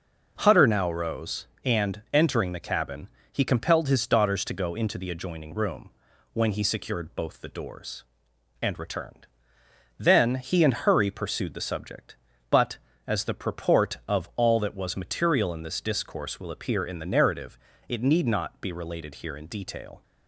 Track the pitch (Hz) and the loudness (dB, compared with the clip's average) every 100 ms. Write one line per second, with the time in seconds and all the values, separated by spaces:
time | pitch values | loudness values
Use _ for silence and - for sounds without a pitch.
0 | _ _ _ - 202 202 131 104 90 85 | _ _ _ 2 6 8 8 6 0 0
1 | 82 71 82 - - _ 131 113 101 98 | -4 -4 -8 -10 -12 _ 0 2 0 -4
2 | - 147 160 120 90 87 - 90 78 69 | 0 2 4 2 0 -4 -4 -4 -4 -8
3 | 90 _ _ - 135 120 - 165 147 135 | -12 _ _ -2 2 2 4 4 4 0
4 | - 117 104 98 - 90 87 87 110 95 | 2 2 4 0 -4 -4 -4 -2 -4 -4
5 | 90 85 90 80 78 90 104 67 - _ | -6 -6 -6 -8 -8 -4 -4 -4 -14 _
6 | _ _ _ 113 113 101 104 110 - 92 | _ _ _ 0 0 2 -2 -4 -4 -6
7 | 82 - 80 - 73 82 71 50 - - | -6 -6 -6 -8 -10 -8 -8 -10 -14 -16
8 | _ _ _ _ _ _ 110 87 98 - | _ _ _ _ _ _ -4 -4 -6 -6
9 | 62 - - _ _ _ _ _ _ - | -8 -16 -20 _ _ _ _ _ _ -2
10 | 113 185 117 131 - 180 151 120 - 165 | 4 6 4 0 0 4 4 4 2 4
11 | 101 - 104 - 90 82 - 78 - - | 2 -2 -6 -2 -4 -4 -6 -6 -6 -16
12 | - - _ _ _ 131 120 - _ _ | -16 -20 _ _ _ 2 2 -4 _ _
13 | - 107 - - 110 - - 143 104 - | -4 -4 -2 -4 -4 -2 4 4 4 -2
14 | - 101 87 - 117 117 104 98 92 - | -2 -2 -2 0 2 4 0 -4 -6 -6
15 | 90 - 170 143 95 82 80 - - 104 | -6 -2 0 2 0 -2 -6 -6 -4 -6
16 | - 80 73 - 87 78 - 104 82 87 | -6 -10 -10 -10 -10 -8 -2 -2 -2 -6
17 | 82 120 127 78 65 - _ _ _ 113 | -2 2 2 0 -10 -16 _ _ _ -2
18 | 127 170 135 101 82 _ 98 85 85 85 | 2 2 2 0 -2 _ -8 -6 -6 -6
19 | 76 - 80 73 80 104 92 71 50 - | -8 -8 -8 -8 -8 -8 -8 -10 -12 -16
20 | _ _ | _ _